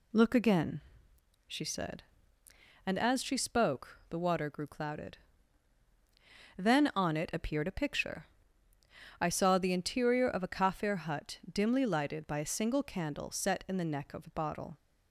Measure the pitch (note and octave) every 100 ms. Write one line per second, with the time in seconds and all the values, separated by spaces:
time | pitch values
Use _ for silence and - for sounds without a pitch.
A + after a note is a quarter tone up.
0 | _ G#3+ A3+ B3 G#3+ F3+ C#3 D3 - -
1 | - - _ _ _ - D#3 - - -
2 | - _ _ _ - - - - - F#3+
3 | A#3 C4 - B3+ - A#3+ G3+ B2+ - -
4 | - E3+ F3 E3 D3+ - D3 - D3+ D3+
5 | F#3 - _ _ _ _ _ _ _ _
6 | _ _ _ - - - F#3+ C4+ D4 G3
7 | F3+ D#3 E3+ E3 - D3+ D#3+ - - -
8 | - - - _ _ _ _ _ _ -
9 | - - F3 - F#3+ F#3+ F#3 F3+ - B3+
10 | A#3+ B3 B3+ F#3 F3+ - F#3+ - G#3 G3
11 | D#3 D3 - - - G3+ G#3+ B3+ B3+ D#3+
12 | C#3+ D#3 D#3 D3 D3+ - A3 C#4 - F#3+
13 | D#3 D3 - - G3+ F#3+ - F#3+ E3 C#3+
14 | C#3+ - - - D3+ - - D3 _ _
15 | _